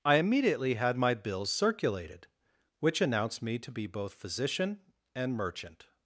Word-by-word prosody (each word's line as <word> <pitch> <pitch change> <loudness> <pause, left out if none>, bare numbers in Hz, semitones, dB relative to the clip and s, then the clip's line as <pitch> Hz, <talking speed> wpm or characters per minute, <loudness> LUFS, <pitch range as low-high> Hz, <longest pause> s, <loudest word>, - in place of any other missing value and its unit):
I 145 0 +8
immediately 175 - +4
had 125 +1 +1
my 125 -1 +4
bills 100 -3 -3
circulated, 200 - 0 0.5
which 160 +1 +2
announced 115 -2 +1
me 115 +1 -3
to 135 +4 -12
be 110 -3 -6
both 100 -2 -7
physician 140 - -2 0.3
and 125 0 -2
merchant. 90 -5 -7
125 Hz, 150 wpm, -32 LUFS, 105-145 Hz, 0.5 s, I